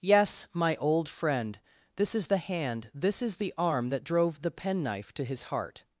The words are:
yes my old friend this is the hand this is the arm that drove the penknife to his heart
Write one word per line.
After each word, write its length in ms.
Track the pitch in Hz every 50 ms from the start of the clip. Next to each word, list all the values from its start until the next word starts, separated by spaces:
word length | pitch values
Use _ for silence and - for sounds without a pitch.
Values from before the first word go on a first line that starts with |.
| -
yes 440 | 185 202 202 208 196 - - - _
my 240 | - 170 170 165 160
old 300 | - 131 151 156 165 160
friend 520 | - - - - 156 143 123 113 107 104 - _ _ _ _ _ _ _
this 200 | - 208 - -
is 100 | 226 175
the 140 | - 202 185
hand 500 | - - 185 170 151 127 117 113 113 110
this 300 | - 143 156 196 208 -
is 160 | 247 226 185
the 160 | - 208 170 -
arm 340 | - 175 170 151 127 120 123
that 140 | 139 131 -
drove 380 | - 165 170 170 170 156 -
the 80 | - 170
penknife 640 | - - - 196 190 190 151 120 104 98 104 - -
to 100 | - 139
his 200 | 117 131 123 -
heart 400 | - 147 123 95 80 _ - _ _ _ _